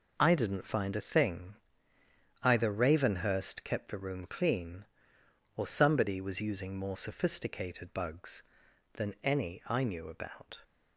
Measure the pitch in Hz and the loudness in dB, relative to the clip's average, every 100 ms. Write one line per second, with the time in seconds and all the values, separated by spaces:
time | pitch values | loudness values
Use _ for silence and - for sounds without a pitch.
0 | _ _ 151 170 107 98 - 107 98 101 | _ _ 4 6 2 -2 -2 -2 0 -2
1 | - 165 117 85 90 107 _ _ _ _ | 2 2 2 0 -10 -16 _ _ _ _
2 | _ _ _ _ 127 120 110 104 127 156 | _ _ _ _ 2 4 2 4 6 6
3 | 131 90 101 95 - - - 120 - 98 | 4 2 2 0 -2 -6 -4 -4 -4 -8
4 | 95 92 90 - 180 104 85 90 - _ | -6 -8 -8 0 0 2 -4 -12 -16 _
5 | _ _ _ _ _ - 101 - 147 147 | _ _ _ _ _ -6 -2 4 4 6
6 | 101 95 98 95 107 98 95 98 98 95 | 2 0 -4 -4 -4 -4 -6 -4 -4 -4
7 | - - 175 - 113 - 92 - 90 - | -6 -2 -2 0 -4 -6 -8 -8 -8 -6
8 | 87 85 - - _ _ _ _ _ - | -6 -8 -14 -14 _ _ _ _ _ -4
9 | 104 - 139 143 90 92 - 120 127 85 | -4 -2 0 0 -2 -8 -2 0 0 -2
10 | 82 82 87 - - - _ _ _ | -8 -10 -12 -12 -16 -18 _ _ _